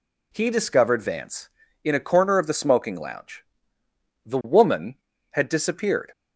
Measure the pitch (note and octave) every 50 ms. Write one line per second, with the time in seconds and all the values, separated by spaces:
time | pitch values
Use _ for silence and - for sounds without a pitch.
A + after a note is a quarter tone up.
0 | _ _ _ _ _ _ _ - A3 A#3+ A3+ A3+ - - - C3+ A#2 A2 B2 A2+
1 | G2+ G#2 E2+ D2 A#1+ A1 - - - _ _ _ _ _ _ _ _ D3+ D3 C#3
2 | - - F3 F3+ F#3+ G3 G3 F#3+ E3 D3+ D3 - - D3 B2+ A#2+ - A2+ F#2+ E2
3 | D2 C2 A1 - - - - - _ _ _ _ _ _ _ _ _ _ _ _
4 | _ _ _ _ _ A2 C3 C3 - A2+ C#3+ G#3 A#3 E3 G#2 D#2+ D#2+ A2 C3+ _
5 | _ _ _ _ _ _ - D3 C#3 - D#3+ D#3 - - E3 - - G3+ D#3 -
6 | - - - _ _ _ _